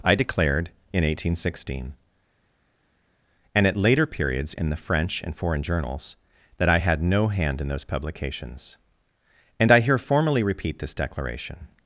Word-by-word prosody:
I - - +6
declared 80 +5 +1 0.2
in 90 -4 +1
eighteen 80 +2 0
sixteen, 65 -5 -4 1.6
and 105 -1 +6
at 95 - +3
later 125 +10 +5
periods 70 - -3
in 80 -2 -3
the 75 - -2
French 85 +1 -1
and - - -8
foreign 80 -4 -2
journals, 75 -5 -4 0.4
that 90 -1 +3
I 85 - +7
had 85 -3 +1
no 100 +5 +3
hand 80 -10 -1
in 70 - -4
those 70 -1 -4
publications, - - -7 0.8
and 115 +2 +6
I 120 - +11
here 135 +3 +3
formally 145 -2 +2
repeat 85 -6 -3
this - - -5
declaration. 60 -3 -7
85 Hz, 150 wpm, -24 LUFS, 70-100 Hz, 1.6 s, I